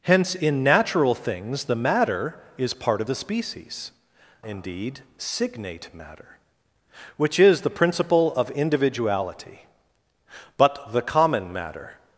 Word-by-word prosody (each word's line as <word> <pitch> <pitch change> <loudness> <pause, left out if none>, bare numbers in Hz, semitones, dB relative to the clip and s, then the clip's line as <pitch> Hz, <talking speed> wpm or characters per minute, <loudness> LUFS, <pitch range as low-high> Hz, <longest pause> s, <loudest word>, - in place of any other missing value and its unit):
Hence 185 0 +4
in 155 -6 -1
natural 145 - +4
things 120 +7 -6
the 125 - -1
matter 115 - 0 0.2
is 125 -2 -2
part - - -2
of 110 - -6
the 135 - -2
species; 220 - -7 0.5
indeed, 105 +5 -9 0.2
signate 100 - -6
matter, 80 -2 -20 0.8
which 150 +2 0
is 190 -4 +8
the - - -2
principle 170 -1 +2
of 125 -1 -1
individuality; 130 - -2 0.9
but 140 -3 +3
the 120 +1 +1
common 155 - +1
matter. 85 -4 -11
140 Hz, 120 wpm, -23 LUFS, 105-165 Hz, 0.9 s, is